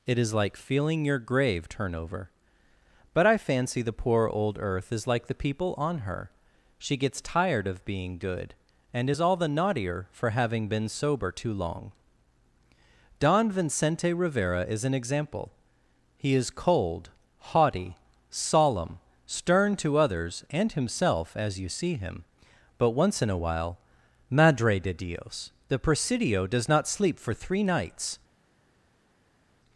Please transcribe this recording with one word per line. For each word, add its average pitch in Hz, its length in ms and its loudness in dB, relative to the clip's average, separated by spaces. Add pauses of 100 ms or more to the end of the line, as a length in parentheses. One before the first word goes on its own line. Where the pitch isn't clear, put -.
It 123 100 2
is 113 160 2
like 104 240 0
feeling 151 480 0
your 143 140 2
grave 117 500 0
turn 95 240 -4
over. 82 380 -8 (800)
But 175 140 4
I 220 100 4
fancy 131 440 -2
the 110 120 -2
poor 113 340 2
old 107 320 -2
earth 95 320 -4
is 113 160 -4
like 120 200 -2
the - 80 -4
people 156 420 -4
on 160 220 -4
her; 95 320 -8 (480)
she - 180 -2
gets 131 240 -2
tired 160 460 0
of 92 180 -6
being 92 320 -6
good 90 380 -6 (380)
and 123 180 0
is 143 100 0
all 175 160 4
the 170 140 -2
naughtier 127 600 -2
for - 200 -2
having 113 400 0
been 107 180 0
sober 117 440 -2
too 113 220 -6
long. 90 380 -6 (1300)
Don 202 320 4
Vincente 170 640 0
Rivera 113 520 0
is 110 200 -4
an 131 80 0
example; 135 580 -4 (680)
he 135 160 2
is 127 160 2
cold, 92 580 0 (300)
haughty, 92 580 2 (320)
solemn, 113 680 2 (260)
stern 196 520 2
to 147 200 0
others 87 540 0
and 208 220 -2
himself, 120 600 -2
as 104 240 -4
you 95 100 -6
see 175 260 -4
him; 87 280 -8 (540)
but 117 140 4
once 156 320 2
in 110 80 2
a 92 60 2
while 82 420 -2 (520)
Madre 127 480 6
de 92 140 -2
Dios! - 600 -10 (180)
The 131 80 0
Presidio 147 680 0
does 117 220 0
not 151 180 4
sleep - 320 0
for - 140 -4
three 190 320 -2
nights!" 170 540 -2 (1600)